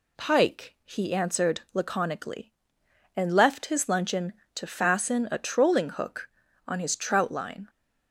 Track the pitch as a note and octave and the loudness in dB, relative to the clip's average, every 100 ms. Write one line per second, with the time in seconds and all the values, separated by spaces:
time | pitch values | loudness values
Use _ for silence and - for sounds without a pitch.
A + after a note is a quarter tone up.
0 | _ - - D4 F3+ - - _ _ - | _ -12 2 4 4 2 -20 _ _ -6
1 | F#3 F#3 F3 - F3 D#3+ _ F#3 F3+ G3 | -2 -2 -2 0 0 0 _ -6 -4 -4
2 | E3+ D3+ - - - _ _ _ _ _ | -4 -4 -8 -10 -14 _ _ _ _ _
3 | _ - F3+ F3+ B3 C#4 - D4+ - F#3 | _ -4 2 6 6 4 -4 -4 0 -2
4 | F#3 F#3 F3+ - _ - - - F3+ F#3 | 0 -4 -4 -10 _ -14 -14 0 2 2
5 | - A#3+ A#3 - - - D4+ D#4+ D3+ - | 0 -2 -2 -4 -2 4 4 4 0 -6
6 | - - - _ _ _ - F#3 E3 - | -8 -8 -14 _ _ _ -8 -6 -4 -4
7 | - G3 - C#3+ F2 - G3+ _ _ _ | 0 0 0 -4 -8 -12 -16 _ _ _
8 | _ | _